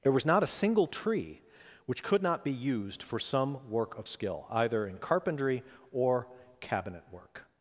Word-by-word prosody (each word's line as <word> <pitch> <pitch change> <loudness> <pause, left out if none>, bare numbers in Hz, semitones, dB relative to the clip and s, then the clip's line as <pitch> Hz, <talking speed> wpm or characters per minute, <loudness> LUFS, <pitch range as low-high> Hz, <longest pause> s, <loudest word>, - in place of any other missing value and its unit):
There 135 - +5
was 135 +1 +3
not 175 +7 +6
a - - +2
single 215 +2 +4
tree 145 - -3 0.4
which 125 0 -4
could 200 0 +3
not 170 -4 +1
be 140 - 0
used 120 -7 -3
for 115 - -5
some 135 -1 -1
work 115 0 -2
of - - -9
skill, - - -5
either 115 -2 +1
in 95 -1 -11
carpentry 135 - 0 0.3
or 125 -1 +2 0.3
cabinet 90 -5 -4
work. 90 0 -18
130 Hz, 175 wpm, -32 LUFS, 115-145 Hz, 0.4 s, not